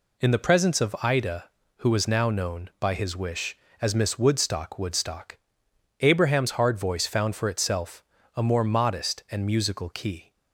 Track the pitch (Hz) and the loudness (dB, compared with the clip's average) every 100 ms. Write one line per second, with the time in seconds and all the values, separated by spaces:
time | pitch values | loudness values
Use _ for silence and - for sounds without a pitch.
0 | _ _ 123 120 - 180 185 - 110 - | _ _ 2 2 4 4 4 2 -2 0
1 | 113 135 104 85 - _ _ _ 120 110 | 0 0 -2 -8 -12 _ _ _ 2 2
2 | 107 110 117 104 90 85 90 _ 98 92 | 2 2 2 0 -2 -6 -12 _ -2 0
3 | 98 90 90 82 - - _ _ 113 107 | -4 -4 -6 -6 -8 -10 _ _ -2 0
4 | 107 - 123 143 - 82 80 - 92 - | 0 2 2 2 -2 -4 -6 -8 -4 -4
5 | - 82 - - _ _ _ _ _ _ | -6 -10 -14 -20 _ _ _ _ _ _
6 | 139 170 160 143 127 - 120 107 98 85 | 4 4 4 2 0 0 0 2 -2 -2
7 | - 110 110 104 107 92 - 95 - - | -2 -2 -2 -2 -4 -2 -2 -2 -4 -14
8 | _ _ _ - 117 117 110 113 120 95 | _ _ _ -2 0 2 2 2 2 -2
9 | - - _ 104 101 110 101 95 87 - | -6 -6 _ -4 0 0 0 -4 -8 -6
10 | 107 90 _ _ _ | -8 -8 _ _ _